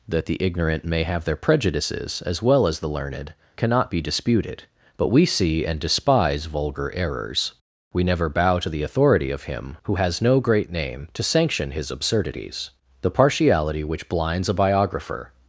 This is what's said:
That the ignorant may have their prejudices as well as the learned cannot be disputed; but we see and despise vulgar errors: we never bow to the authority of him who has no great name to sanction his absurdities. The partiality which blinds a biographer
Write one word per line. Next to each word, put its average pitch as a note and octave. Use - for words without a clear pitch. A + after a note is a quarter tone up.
That D#2+
the E2
ignorant E2+
may E2
have E2+
their D#2
prejudices -
as F2
well B2
as D#2+
the D#2
learned C#2
cannot A#2+
be F2
disputed; -
but D#2+
we D3
see D#2+
and D#2+
despise D#2
vulgar D2
errors: C2
we F2+
never F2
bow F2+
to F2
the D2+
authority F2+
of C#2
him C2
who G2+
has F2+
no C3
great A2
name C#2+
to -
sanction D3
his C#2+
absurdities. C2
The F2+
partiality E2
which D#2
blinds E2
a G#2
biographer G2